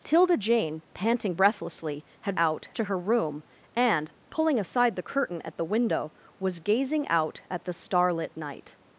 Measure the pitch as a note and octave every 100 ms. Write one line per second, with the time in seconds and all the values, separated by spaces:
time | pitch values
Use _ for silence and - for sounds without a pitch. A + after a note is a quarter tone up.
0 | - D#4+ E4+ D#4+ G3+ A#3 D#3+ D#3+ _ -
1 | G3+ A#3+ G3+ E3 G3 - D#3+ - D#3 D3
2 | - - - F3+ E3 D#3 - - F#3+ F#3
3 | F3 A#3 D#3 D3 - - - A#3 B3 D#3+
4 | D3+ _ _ - D#4+ C4 F#3+ B3 A#3+ F3+
5 | - C#4 C4 F3 - - E3 G#3+ A#3+ D#3
6 | C#3+ _ - _ F#3+ F3 F3+ A#3 C4 D4+
7 | - E3 D#3 - - F#3+ - E3+ - F3+
8 | F3+ E3 D#3+ - D3+ - - - _